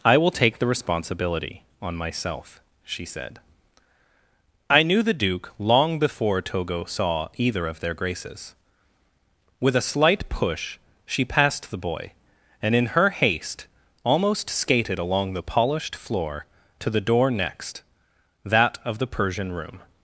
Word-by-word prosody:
"I - - +8
will 170 +4 +4
take 120 -9 +3
the 125 - 0
responsibility 85 -7 -3 0.2
on 85 -1 -7
myself," 80 0 -7 0.2
she - - -7
said. - - -10 1.3
"I 145 +1 +9
knew 185 +8 +3
the 225 0 +2
Duke 95 - -2
long 135 +10 +4
before 110 -10 0
Togo 90 -2 -4
saw 80 -2 -2
either 120 -9 0
of 80 0 -9
Their 85 - -3
Graces." 90 +2 -7 1.0
With 130 0 +3
a 125 0 +2
slight 160 +7 +3
push - - -3 0.3
she 130 - -1
passed 145 +3 +2
the - - -9
boy, - - -6 0.5
and 110 +2 +1
in 120 +4 +2
her 200 +4 +6
haste - - 0 0.4
almost 205 0 +2
skated 110 -6 +1
along 95 +2 -1
the 90 - -5
polished 130 - 0
floor - - -5 0.3
to - - -2
the 110 -1 0
door 120 +6 +3
next 100 -8 -4 0.6
that 110 +3 +4
of 110 -2 -4
the 130 - -1
Persian 95 -4 -3
room. 85 -3 -10
115 Hz, 145 wpm, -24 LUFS, 90-135 Hz, 1.3 s, I